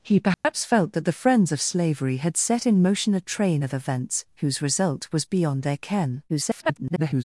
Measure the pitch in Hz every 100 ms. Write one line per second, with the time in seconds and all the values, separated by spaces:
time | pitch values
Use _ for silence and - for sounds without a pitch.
0 | - 196 196 175 302 - - 233 170 165
1 | 160 - 254 254 175 143 - 180 170 147
2 | 131 131 165 - - 233 254 196 180 202
3 | - 196 - - 196 151 135 135 135 127
4 | 127 - - _ 147 135 143 - 190 135
5 | - 160 - 190 160 135 143 143 - 208
6 | 143 127 _ 151 - - - - 131 160
7 | 156 135 -